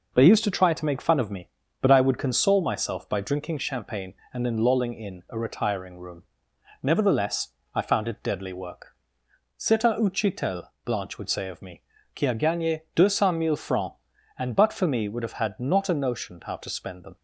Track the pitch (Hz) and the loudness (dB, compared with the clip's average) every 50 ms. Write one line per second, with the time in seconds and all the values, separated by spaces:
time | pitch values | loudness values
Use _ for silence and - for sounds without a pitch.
0 | _ _ _ 123 131 165 220 208 - 208 - - 185 175 160 - - 151 139 - | _ _ _ 8 8 8 8 8 4 -2 2 2 2 2 2 0 -2 -2 -2 0
1 | - - 165 143 117 98 98 92 87 _ _ _ _ _ _ _ - 127 135 131 | 2 2 2 2 2 -2 -4 -8 -10 _ _ _ _ _ _ _ 4 6 6 6
2 | 131 135 123 - - 135 123 - - 196 202 196 175 131 104 - - - 95 - | 6 4 2 0 -2 -2 -2 0 2 2 2 2 2 0 -4 -4 -4 -4 -6 -6
3 | - _ 107 101 98 - 143 147 - - 123 107 - - 131 123 101 - 113 101 | -4 _ -4 -4 0 -2 -2 -2 -2 -6 -6 -6 -6 -6 -6 -6 -8 -6 -8 -8
4 | 95 92 - _ - _ - 123 120 123 113 110 110 123 131 127 123 120 117 90 | -8 -10 -14 _ -20 _ -6 -2 -2 0 2 2 4 4 4 2 0 -2 -6 -8
5 | 110 101 95 90 _ - - 113 117 113 - - 117 107 101 92 92 92 90 90 | -10 -10 -10 -12 _ -8 -6 -6 -6 -6 -4 -4 -2 -2 -2 -4 -6 -10 -14 -12
6 | 90 90 87 87 - _ _ _ _ _ _ _ _ - - _ - 135 160 185 | -12 -14 -14 -16 -20 _ _ _ _ _ _ _ _ -20 -16 _ -2 0 0 2
7 | 202 202 151 117 101 104 - - - _ _ _ _ _ _ 117 - - 135 113 | 2 2 2 2 0 -2 -4 -8 -8 _ _ _ _ _ _ -6 0 0 0 0
8 | 107 117 110 - _ 120 101 90 98 95 92 92 92 87 - _ - - _ _ | 0 -4 -6 -4 _ -4 -4 -4 -6 -8 -8 -8 -8 -10 -10 _ -20 -20 _ _
9 | _ _ _ _ _ _ _ _ _ _ _ _ - - 220 220 - 233 214 - | _ _ _ _ _ _ _ _ _ _ _ _ 0 0 0 2 4 0 2 2
10 | 233 190 185 - - 202 190 - - 107 92 90 - - _ _ _ - 117 104 | 0 0 0 0 0 0 0 0 -4 -4 -4 -4 -8 -12 _ _ _ -2 -2 -2
11 | 98 95 - - 104 - - 107 95 95 90 - - 92 87 - _ _ _ _ | -2 -6 -8 -10 -6 -6 -4 -4 -4 -6 -8 -10 -12 -14 -14 -16 _ _ _ _
12 | _ _ _ - 147 131 117 113 151 156 170 170 165 165 160 156 _ _ _ - | _ _ _ -2 0 0 0 2 0 0 0 2 0 0 -2 -2 _ _ _ 4
13 | 180 202 - - 202 190 170 165 165 160 151 - - - 135 107 95 87 - _ | 4 4 4 2 2 2 2 2 0 0 0 -2 0 0 0 0 0 -2 -8 _
14 | _ _ _ _ _ _ _ - 131 127 110 - - - - - 190 160 135 117 | _ _ _ _ _ _ _ -6 -4 0 4 4 4 2 2 -2 0 0 0 0
15 | 107 101 107 120 117 110 - - 117 107 101 - 123 135 175 196 196 - 170 147 | -2 -2 -2 -4 -6 -6 -4 -2 -4 -4 -2 -4 -2 0 0 0 0 0 -2 0
16 | 139 127 123 - - - - 90 - 107 107 - - - - - - 101 90 92 | 0 -2 -2 -4 -8 -12 -14 -14 -8 -8 -8 -8 -8 -10 -10 -8 -8 -10 -10 -10
17 | 87 95 92 _ | -14 -16 -16 _